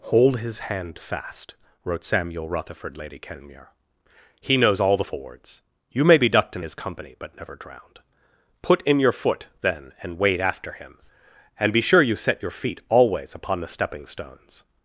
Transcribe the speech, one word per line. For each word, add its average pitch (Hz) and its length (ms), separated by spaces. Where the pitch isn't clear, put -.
"Hold 123 340
His 113 280
hand 87 300
fast," - 560
wrote 87 180
Samuel 85 460
Rutherford 80 480
Lady 76 220
Kenmure. 69 500
"He 131 160
knows 107 240
all 98 160
the 90 80
fords. 67 600
You 139 140
may 165 140
be 123 100
ducked 107 260
in 92 80
His 90 160
company - 420
but - 200
never - 180
drowned. - 460
Put 175 200
in 143 180
your 127 140
foot, - 320
then, 76 320
and 87 160
wade 95 220
after 90 320
Him. 67 260
And 107 140
be 113 100
sure 180 200
you 113 160
set - 240
your 92 100
feet - 380
always 107 440
upon 90 280
the 82 80
stepping 76 360
stones." - 600